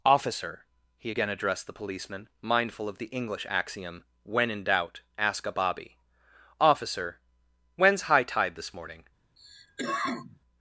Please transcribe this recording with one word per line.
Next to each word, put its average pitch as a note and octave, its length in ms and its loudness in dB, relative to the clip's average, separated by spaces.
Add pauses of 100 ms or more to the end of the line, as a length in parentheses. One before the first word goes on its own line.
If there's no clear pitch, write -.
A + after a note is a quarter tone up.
"Officer," A#2 600 2 (320)
he A#2 140 -8
again G#2+ 220 0
addressed F#2+ 360 0
the - 60 -12
policeman, G2 560 -10 (120)
mindful A2+ 480 0
of G2 100 -10
the A#2 80 -8
English A#2 420 -6
axiom: F2+ 560 -6 (180)
"When A#2 280 0
in G#2 140 -6
doubt, F#2 380 0 (160)
ask G#2 280 -2
a G#2 60 -4
bobby." - 460 -4 (640)
"Officer, A2 600 2 (560)
when's F#3+ 260 4
high C#3 220 4
tide F#2+ 320 -2
this - 160 -12
morning?" E2 340 -14 (1500)